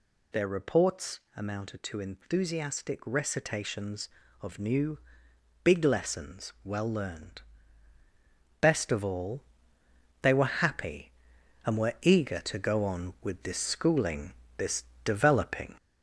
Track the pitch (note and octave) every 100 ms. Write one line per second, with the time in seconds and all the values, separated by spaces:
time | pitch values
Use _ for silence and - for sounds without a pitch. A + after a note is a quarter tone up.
0 | _ _ _ A2 G2+ G2 - E3 F#3 F#3
1 | - - _ - G#2 G2+ G2 - - G#2+
2 | G2 F#2+ _ F3+ F3+ E3 D3 - - -
3 | - C3+ C#3+ C3+ - G#2+ G2+ - G#2 G#2
4 | - - _ _ G2 F2 G2+ C3 D3+ D3+
5 | - - - _ _ _ E3+ F3+ D#3 G#2+
6 | - - D2 F#2+ - - F#2+ G#2 A2+ A2
7 | G2 D#2 F2 - - - _ - - -
8 | _ _ _ _ _ _ - C#3+ - A2+
9 | G2+ F2+ F#2 C3 _ _ _ _ _ _
10 | _ _ C3+ C3+ C3 - E3 - F2 D2
11 | - _ _ - _ _ - A2 A2 -
12 | E3+ F#3 C3 E2 - G2+ G#2+ G#2+ G2+ F2+
13 | F2+ - G#2 F2+ - - - - D#3+ D#3
14 | F2+ D2+ - - - - F#2+ - - -
15 | - G#2 D3 B2+ - - - - _ _